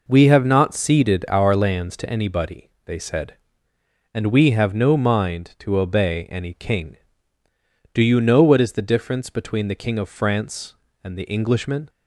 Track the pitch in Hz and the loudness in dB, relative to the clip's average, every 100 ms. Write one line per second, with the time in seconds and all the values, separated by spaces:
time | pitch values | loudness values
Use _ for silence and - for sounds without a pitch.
0 | - 135 143 143 127 135 147 - - 151 | 4 4 6 6 4 2 0 -2 0 2
1 | 110 95 - 95 98 101 101 90 90 - | 2 0 0 0 2 2 0 -2 -6 -10
2 | - 113 101 98 80 - _ _ - 87 | -8 -4 -4 -4 -6 -12 _ _ -12 -12
3 | - 80 78 _ _ _ _ _ _ _ | -8 -8 -8 _ _ _ _ _ _ _
4 | _ 113 104 123 151 110 104 104 127 151 | _ -4 0 4 4 4 0 2 2 2
5 | 120 110 95 85 87 _ - 98 92 104 | 2 0 -2 -6 -12 _ -4 -2 0 0
6 | 92 85 - 92 87 - - 107 78 - | -2 -4 -8 -10 -10 -12 -6 -6 -6 -18
7 | _ _ _ _ _ _ _ _ _ - | _ _ _ _ _ _ _ _ _ 0
8 | 117 120 117 123 160 131 120 - 104 117 | 2 2 4 4 6 4 2 -4 -2 -2
9 | - 127 - - - 110 104 95 120 113 | -2 -8 -6 -10 -6 -6 -4 -6 -6 -6
10 | 98 - 104 104 110 - - _ _ _ | -8 -4 -2 -2 -4 -12 -16 _ _ _
11 | 95 90 - 104 110 120 - 143 151 _ | -14 -12 -6 -4 -2 -2 -2 -8 -10 _